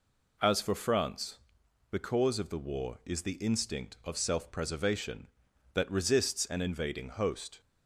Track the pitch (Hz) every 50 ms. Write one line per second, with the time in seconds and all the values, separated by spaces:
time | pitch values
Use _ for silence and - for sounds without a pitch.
0 | _ _ _ _ _ _ _ _ - 104 104 - - - 98 - - - 117 104
1 | 82 65 - - - - - - - _ _ _ _ _ _ _ _ _ - 92
2 | - - 120 120 127 131 120 110 92 80 85 80 69 69 69 67 64 62 60 -
3 | - - 90 80 - 98 92 - 101 110 113 107 - - - 69 60 53 - -
4 | - 85 80 - - - 85 80 - - - 85 82 80 82 73 87 101 104 101
5 | - - 58 53 - - _ _ _ _ _ _ _ - _ 95 90 - 95 95
6 | 87 104 131 131 - - - - - - 85 90 90 90 85 80 80 73 69 -
7 | 65 64 - 110 107 90 67 - - - - - _ _ _ _ _